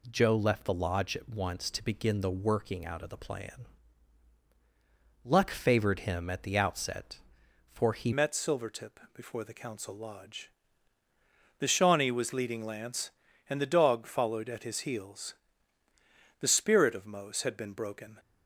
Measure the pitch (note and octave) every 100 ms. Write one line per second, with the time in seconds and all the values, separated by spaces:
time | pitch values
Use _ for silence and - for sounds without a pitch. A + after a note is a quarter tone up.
0 | - - A2+ A2 G#2 G#2 - F2+ F2 F#2+
1 | G2 - - A2 F2+ F2+ - - - G#2+
2 | A2+ G#2 F#2+ F#2 G#2+ G#2+ - F2+ E2 E2
3 | - - - F#2+ - C3 A#2 - _ _
4 | _ _ _ _ _ _ _ _ _ _
5 | _ _ A#2+ E3+ G3 - - A#2+ G2+ F#2+
6 | - F2 E2+ F#2 - G2+ G2 - - -
7 | - - - - _ _ _ - A#2 -
8 | A#2+ C3+ D3+ - - C#3 A2+ - G#2+ -
9 | - - - A#2+ G#2+ - B2 G#2+ - G2+
10 | A2 G2+ G2 - - _ _ _ _ _
11 | _ _ _ _ _ _ C3+ - F3+ E3
12 | C3 A#2+ A#2 C3 B2+ A#2 A2 G#2+ A#2 -
13 | - _ _ _ _ C#3+ C#3 E3+ D3+ A#2
14 | A2 - A#2 A2 A2+ A2+ A#2+ G#2+ D3+ A#2
15 | G2 G2+ - - _ _ _ _ _ _
16 | _ _ _ _ C#3 - - G#3+ C3+ G2
17 | G#2 G#2 G2+ - C3 G#2 G#2 G2 G#2+ G2+
18 | G#2+ A2 _ _